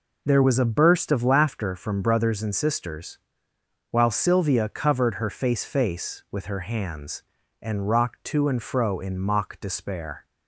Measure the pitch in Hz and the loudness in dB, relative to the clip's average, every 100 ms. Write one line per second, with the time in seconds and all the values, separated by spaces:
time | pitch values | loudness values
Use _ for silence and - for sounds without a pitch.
0 | _ _ - 139 135 123 120 110 160 175 | _ _ 2 4 4 4 2 4 4 4
1 | - 127 120 139 151 - 101 92 - 101 | 2 0 2 2 2 0 -4 -4 -4 -2
2 | 117 113 117 101 107 98 151 - 85 78 | 2 2 2 0 -4 -2 -2 -2 -8 -10
3 | - - _ _ _ _ _ _ _ 117 | -12 -18 _ _ _ _ _ _ _ 2
4 | 120 - 175 180 156 123 107 - 151 131 | 2 2 2 2 4 2 0 0 0 2
5 | 123 107 110 - 127 120 - 143 110 87 | 0 0 -6 -2 0 0 -2 0 0 -2
6 | - - _ 98 104 98 87 113 95 76 | -8 -12 _ -8 -4 -6 -4 -4 -4 -6
7 | 73 - _ _ _ _ 113 104 98 117 | -10 -14 _ _ _ _ -4 -2 0 2
8 | 120 _ - 147 147 123 - 131 110 92 | 0 _ -4 0 0 -2 -2 0 0 -2
9 | 92 92 98 104 - - 98 - - 92 | -4 -4 0 0 -2 -8 -8 -8 -6 -6
10 | 78 73 _ _ | -6 -10 _ _